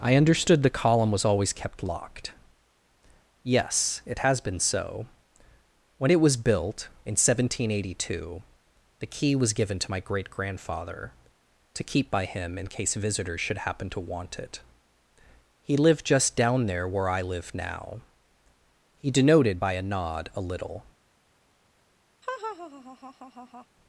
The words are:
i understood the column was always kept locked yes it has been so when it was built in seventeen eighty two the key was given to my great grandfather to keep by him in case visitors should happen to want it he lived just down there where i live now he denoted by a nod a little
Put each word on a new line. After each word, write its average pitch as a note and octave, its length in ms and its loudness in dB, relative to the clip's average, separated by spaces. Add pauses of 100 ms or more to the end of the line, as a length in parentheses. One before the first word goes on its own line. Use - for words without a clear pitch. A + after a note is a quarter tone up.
i B2+ 120 4
understood D#3 480 6
the C3+ 60 6
column A2+ 440 4
was G2+ 140 0
always G2+ 280 4
kept - 300 -8
locked - 480 -8 (1120)
yes - 600 0
it A#2+ 140 -6
has C3+ 220 2
been F#2 180 -6
so F#2 480 -4 (880)
when C3+ 140 2
it F3 100 6
was D3 160 6
built G#2 500 0 (180)
in A2 120 -4
seventeen A#2+ 540 2
eighty G2 420 -4
two E2+ 280 -8 (580)
the - 80 -10
key C#3+ 280 0
was B2 180 2
given G2+ 260 -2
to - 120 -6
my F#2+ 80 -4
great G2 300 -6
grandfather F2 840 -8 (600)
to - 100 -8
keep - 260 -2
by G2 160 0
him F2+ 320 -8
in F#2 100 -8
case - 280 -4
visitors G2+ 460 -4
should - 180 -4
happen F#2+ 300 -6
to - 100 -8
want F2 400 -10
it - 220 -14 (1000)
he D3 140 0
lived D3+ 300 6
just - 300 4
down A#2+ 320 2
there F2+ 200 -2
where F#2+ 220 0
i F#2 120 0
live F2+ 320 -6
now F2 460 -8 (1000)
he C#3+ 140 -2
denoted C3 500 6
by F#2+ 160 0
a F#2 80 -4
nod F2 520 -6
a G#2 60 -4
little F2 460 -8 (3000)